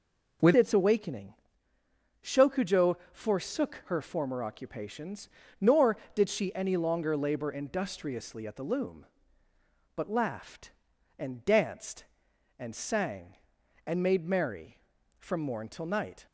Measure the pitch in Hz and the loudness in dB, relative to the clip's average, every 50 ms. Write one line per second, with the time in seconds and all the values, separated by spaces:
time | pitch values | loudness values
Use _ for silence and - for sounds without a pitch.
0 | _ _ _ _ _ _ _ _ - 170 - 240 233 - - 202 175 202 220 214 | _ _ _ _ _ _ _ _ 6 6 8 8 6 6 4 4 4 4 2 2
1 | - 180 135 101 101 101 - _ _ _ _ _ _ _ _ _ _ _ _ _ | 0 -8 -10 -10 -12 -16 -20 _ _ _ _ _ _ _ _ _ _ _ _ _
2 | _ _ _ _ _ - - 262 262 277 - 269 233 165 196 185 175 175 175 - | _ _ _ _ _ 0 6 6 6 6 6 0 0 4 4 6 6 4 2 0
3 | - - _ - - 220 202 180 - - - - 302 - - - - - 180 156 | -8 -20 _ -6 -2 0 0 0 -2 -6 -2 -2 -2 -2 -2 -18 -8 -6 -6 -6
4 | 127 - - 170 147 131 131 123 117 107 - - 131 123 - 123 104 104 - - | -6 -4 -6 -4 -4 -4 -4 -4 -6 -6 -8 -10 -16 -12 -10 -10 -10 -10 -10 -12
5 | 147 185 208 208 - _ _ - - - - _ 190 220 285 320 277 233 202 - | -12 -12 -12 -12 -14 _ _ -20 -20 -20 -8 _ 4 6 6 6 6 4 2 -2
6 | - - - 214 202 - - - 202 185 - 185 190 190 185 175 165 165 165 170 | -10 -8 0 0 0 0 0 -4 -6 -4 -4 -4 -2 -2 0 0 0 0 -2 0
7 | 156 156 156 147 143 143 151 135 147 147 123 143 143 131 - 185 196 185 - - | 0 -2 -2 0 0 -2 -2 -2 -4 -6 -6 -6 -10 -6 -4 -6 -4 -6 -8 -8
8 | - 151 127 113 - - - 113 110 107 - - 135 156 233 285 254 92 82 78 | -6 -6 -6 -6 -8 -10 -12 -10 -10 -10 -10 -10 -6 -4 -4 -4 -4 -8 -10 -16
9 | 73 _ _ _ _ _ _ _ _ _ _ _ _ _ _ _ _ _ _ - | -20 _ _ _ _ _ _ _ _ _ _ _ _ _ _ _ _ _ _ -8
10 | 156 - 208 240 226 175 123 87 - - - - - - _ _ _ _ _ _ | -6 -2 -2 -2 -2 -2 -4 -10 -14 -18 -20 -20 -20 -20 _ _ _ _ _ _
11 | _ _ _ - 151 131 127 120 - - 208 220 165 113 95 - - - - - | _ _ _ -10 -8 -8 -8 -6 2 4 4 4 4 0 -6 -12 -14 -16 -16 -18
12 | - _ _ _ _ _ _ _ _ _ _ - 127 117 107 - - - 226 214 | -20 _ _ _ _ _ _ _ _ _ _ -10 -10 -10 -10 -10 -6 -4 -2 -2
13 | 190 143 104 95 87 90 - _ _ _ _ _ _ _ _ _ _ - 170 180 | -2 -2 -6 -10 -12 -18 -20 _ _ _ _ _ _ _ _ _ _ -4 -2 0
14 | 180 185 190 185 160 170 190 185 165 127 101 85 80 - - _ _ _ _ _ | 2 2 2 2 0 -2 0 0 0 -2 -4 -8 -14 -18 -20 _ _ _ _ _
15 | _ _ _ _ - - 185 170 151 139 120 110 110 113 - - 165 165 202 214 | _ _ _ _ -8 -6 -4 -4 -2 -4 -4 -6 -8 -10 -8 -10 -6 -4 -4 -4
16 | 160 92 87 - - _ | -4 -6 -10 -18 -20 _